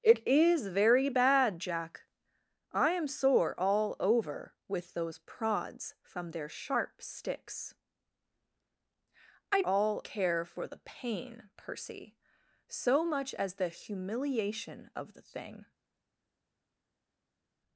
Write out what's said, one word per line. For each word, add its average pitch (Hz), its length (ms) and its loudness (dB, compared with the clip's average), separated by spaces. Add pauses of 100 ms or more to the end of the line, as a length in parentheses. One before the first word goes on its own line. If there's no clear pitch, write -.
"It 220 240 6
is 302 400 4
very 220 420 4
bad, 247 500 2
Jack. 165 460 -8 (680)
I 247 200 2
am 349 160 0
sore 262 520 2
all 202 400 2
over 190 560 0 (120)
with 180 260 -4
those 165 260 -4
prods - 800 -4
from 175 300 -8
their 156 180 -6
sharp - 520 -4
sticks." - 760 -8 (1800)
"I 392 140 4
all 202 380 2
care 175 400 0
for 170 240 -8
the - 160 -12
pain, - 720 -8
Percy, - 640 -12 (500)
so 277 380 0
much 277 300 -4
as 196 180 -4
the 180 140 -2
humiliation 208 1300 -4
of - 180 -8
the - 80 -20
thing. - 440 -14 (2000)